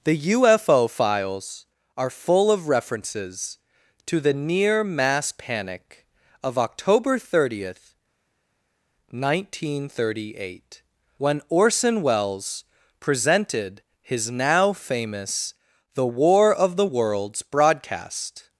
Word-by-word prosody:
The 155 0 +2
U 210 - +3
F 220 0 +6
O 120 -2 +6
files 95 -4 -3 0.3
are 130 0 -3
full 185 +10 +3
of 190 -7 0
references 105 -7 -4 0.5
to 170 - 0
the 145 -2 +2
near 190 +10 +1
mass 145 -6 0
panic 100 -7 -9 0.4
of 130 -1 -5
October 220 - +1
thirtieth, 105 - -3 1.2
nineteen 145 +1 -3
thirty 110 -5 -5
eight, 90 -1 -13 0.4
when 145 +1 -1
Orson 215 +5 +3
Welles 100 -2 -2 0.4
presented 130 - 0 0.2
his 120 -3 -3
now 160 +11 +3
famous 110 - -4 0.4
"The 130 - 0
War 180 - +5
of 190 0 0
the 200 - +4
Worlds" 105 - -2
broadcast. 150 +2 -1
140 Hz, 105 wpm, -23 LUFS, -, 1.2 s, F